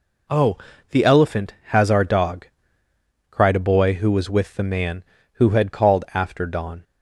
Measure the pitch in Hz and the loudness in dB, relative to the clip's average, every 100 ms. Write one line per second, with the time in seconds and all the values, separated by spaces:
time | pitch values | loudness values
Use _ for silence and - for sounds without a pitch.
0 | _ _ _ 147 131 92 - - _ 135 | _ _ _ 0 0 -2 -14 -20 _ 0
1 | 123 143 151 107 98 _ - 110 104 104 | 4 4 2 -2 -8 _ -2 0 4 2
2 | 98 98 87 87 - _ _ _ _ _ | 2 0 -2 -6 -18 _ _ _ _ _
3 | _ _ _ - 98 95 95 95 95 92 | _ _ _ 0 2 2 0 2 0 0
4 | 107 98 90 101 98 - 98 92 90 90 | -2 -2 -2 -4 -4 -8 -6 -4 -6 -8
5 | _ _ _ _ 117 110 101 - 104 95 | _ _ _ _ 0 2 -2 0 2 2
6 | - 95 92 - 87 85 82 85 _ _ | -2 -6 -6 -8 -8 -8 -10 -14 _ _